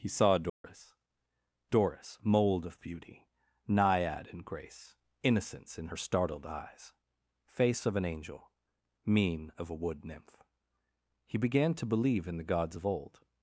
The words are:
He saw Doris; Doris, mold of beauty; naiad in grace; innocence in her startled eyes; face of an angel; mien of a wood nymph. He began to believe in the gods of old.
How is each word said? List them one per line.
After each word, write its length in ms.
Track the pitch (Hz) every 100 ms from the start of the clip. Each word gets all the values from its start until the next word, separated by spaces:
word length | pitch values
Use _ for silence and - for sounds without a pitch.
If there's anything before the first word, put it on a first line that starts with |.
He 60 | 104
saw 320 | - 104 92
Doris; 560 | 82 _ - - - _ _ _ _ _ _ _ _
Doris, 480 | 117 95 - - -
mold 420 | 101 107 104 92
of 140 | 85 -
beauty; 500 | 87 85 - - _ _ _ _ -
naiad 580 | 101 98 92 85 76 -
in 80 | 87
grace; 540 | - 78 - - - _ _ _
innocence 560 | 131 110 - - - -
in 120 | 80
her 100 | 82
startled 500 | - 92 87 73 80
eyes; 460 | 78 - - - _ _ _ _ _ _
face 380 | - 123 120
of 120 | 117 98
an 80 |
angel; 480 | 90 80 78 73 - _ _ _ _ _
mien 460 | - 107 95 80 80 -
of 120 | 85
a 60 |
wood 300 | 80 85 76
nymph. 360 | 78 76 - _ _ _ _ _ _ _ _ _
He 120 | _ -
began 380 | 123 139 156
to 180 | 165 113
believe 360 | 113 131 110 87
in 80 | 85
the 120 | 80
gods 280 | 85 82 85
of 100 | 98
old. 380 | 87 69 _ _ _